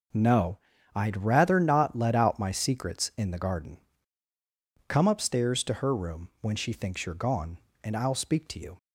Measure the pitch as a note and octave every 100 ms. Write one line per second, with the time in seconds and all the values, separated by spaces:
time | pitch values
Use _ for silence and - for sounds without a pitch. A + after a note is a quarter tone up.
0 | _ G#2+ A2+ A#2+ F2 G2+ _ _ _ G2+
1 | G#2+ G2 G#2 C3 F3 F#3 E3 D3 D3 A#2+
2 | A#2 A#2 A2+ - G2 G2 - B2+ F2 E2+
3 | - - G2 F2 F#2+ F2+ D#2+ E2+ _ _
4 | _ _ _ _ _ _ _ _ _ C#3
5 | F#3+ G#3+ - B2+ A#2+ B2+ - A#2 C3+ B2
6 | F2 D#2+ F2 _ A2 G#2 - A2 G2 F2+
7 | - E2+ B2 A#2 D#2+ E2+ _ _ G#2+ A2
8 | C3 C3 - D#3+ - E2+ D#2+ F2+ _